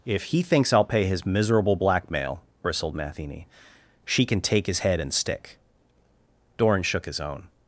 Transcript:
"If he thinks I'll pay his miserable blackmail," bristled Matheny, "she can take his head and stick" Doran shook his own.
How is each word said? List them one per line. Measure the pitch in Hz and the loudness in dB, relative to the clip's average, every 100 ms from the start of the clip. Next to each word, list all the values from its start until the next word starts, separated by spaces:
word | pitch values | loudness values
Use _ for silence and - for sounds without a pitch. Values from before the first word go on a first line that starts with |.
"If | - 98 | -2 -4
he | - 180 | 0 -2
thinks | 175 151 127 | 2 2 4
I'll | 110 | 4
pay | 104 113 | 4 2
his | 95 92 | 2 0
miserable | 98 98 107 113 101 | 0 0 2 2 2
blackmail," | 92 95 90 - 73 67 65 _ _ | 2 2 2 0 -6 -4 -8 _ _
bristled | 87 82 80 | -6 -4 -6
Matheny, | 78 73 73 73 78 - - - - _ _ | -6 -8 -8 -12 -12 -18 -20 -20 -20 _ _
"she | - - | -4 0
can | 123 104 | 2 0
take | - 107 98 | 2 0 0
his | 90 | -2
head | 98 87 | 0 0
and | 69 | -2
stick" | - - - - - _ _ _ _ _ _ _ _ _ - | -4 -4 -6 -10 -20 _ _ _ _ _ _ _ _ _ 0
Doran | 110 98 | 2 2
shook | 87 90 | 0 -4
his | - 69 | -6 -8
own. | 73 67 92 _ | -8 -10 -16 _